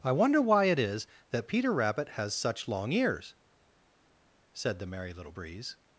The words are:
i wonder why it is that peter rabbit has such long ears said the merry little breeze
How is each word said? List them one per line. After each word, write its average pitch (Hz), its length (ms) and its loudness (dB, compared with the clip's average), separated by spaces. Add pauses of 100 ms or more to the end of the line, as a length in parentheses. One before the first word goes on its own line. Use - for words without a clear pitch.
i 131 80 2
wonder 269 300 6
why 214 240 6
it 180 140 4
is 107 260 0 (240)
that 117 180 -2
peter 247 240 0
rabbit 127 380 0
has 104 240 -4
such - 340 -2
long 104 240 -2
ears 190 440 -2 (1160)
said 104 260 -4
the 98 80 -8
merry 92 260 -8
little 82 200 -14
breeze 85 480 -12 (200)